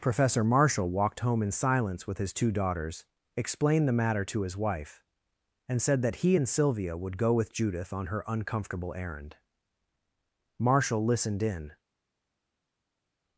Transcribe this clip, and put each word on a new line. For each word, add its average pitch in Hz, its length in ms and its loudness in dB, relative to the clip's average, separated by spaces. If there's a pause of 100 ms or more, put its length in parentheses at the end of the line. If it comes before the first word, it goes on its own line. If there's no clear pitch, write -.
Professor 123 420 2
Marshall 120 460 4
walked 98 300 0
home 117 240 0
in 101 80 0
silence 117 560 0
with 98 100 -4
his 98 160 -4
two 117 180 0
daughters, 90 540 -4 (320)
explained 147 500 0
the 127 60 2
matter 113 320 0
to 107 160 -2
his 92 160 -4
wife, 98 460 -4 (680)
and 127 100 0
said 135 220 2
that 117 160 0
he 185 180 2
and 143 140 2
Sylvia 107 480 0
would 92 220 -6
go 117 160 2
with 113 180 0
Judith 95 400 -2
on 98 140 -4
her 104 200 -6
uncomfortable 101 680 -4
errand. 78 400 -10 (1200)
Marshall 120 460 2
listened 110 380 0
in 82 320 -4 (1600)